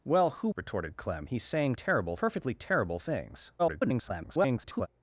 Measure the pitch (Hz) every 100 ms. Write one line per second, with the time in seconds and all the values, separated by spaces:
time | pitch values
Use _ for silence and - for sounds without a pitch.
0 | 139 175 170 - 226 196 - 101 82 -
1 | - 80 76 123 - 156 143 120 - 156
2 | 87 85 226 202 131 110 - 180 92 85
3 | - 127 60 - - - 170 78 - 123
4 | - 87 - 156 160 120 - - 95 _